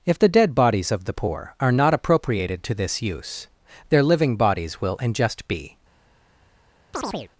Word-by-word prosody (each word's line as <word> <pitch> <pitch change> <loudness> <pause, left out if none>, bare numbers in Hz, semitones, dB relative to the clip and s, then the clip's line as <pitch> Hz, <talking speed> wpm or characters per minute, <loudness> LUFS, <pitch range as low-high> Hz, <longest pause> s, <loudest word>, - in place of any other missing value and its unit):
If 170 -3 +1
the 210 - +6
dead 220 - +4
bodies 115 -8 +3
of 100 -4 -3
the - - -5
poor - - -7
are 130 -2 +2
not 145 +5 +4
appropriated 100 - 0
to 120 - -4
this 95 -3 -3
use, - - -8 0.4
their 150 -2 +6
living 155 -5 +2
bodies 95 -7 0
will 95 -1 -3
and 120 -2 -1
just - - -2
be. - - -8
120 Hz, 160 wpm, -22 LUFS, 95-155 Hz, 0.4 s, the